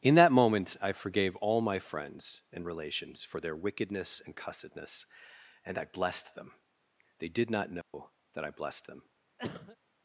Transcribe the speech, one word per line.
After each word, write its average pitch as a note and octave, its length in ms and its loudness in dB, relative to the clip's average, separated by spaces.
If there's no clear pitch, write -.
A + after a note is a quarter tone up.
In C#3 140 8
that E3+ 160 12
moment A2 500 6
I G2 120 0
forgave F#2+ 420 0
all A2 260 2
my G2+ 160 0
friends D2+ 640 -8
and F2 140 -10
relations E2 580 -8
for - 160 -8
their D#2+ 160 -4
wickedness G2 640 -4
and - 160 -14
cussedness, - 720 -12
and F#2 140 -8
I D#2+ 80 -6
blessed - 480 -4
them. - 200 -16
They E2+ 100 -6
did A2+ 220 0
not G#2+ 200 -2
know - 380 -12
that D#2+ 100 -6
I D2+ 60 -6
blessed C#2+ 400 -8
them. - 220 -20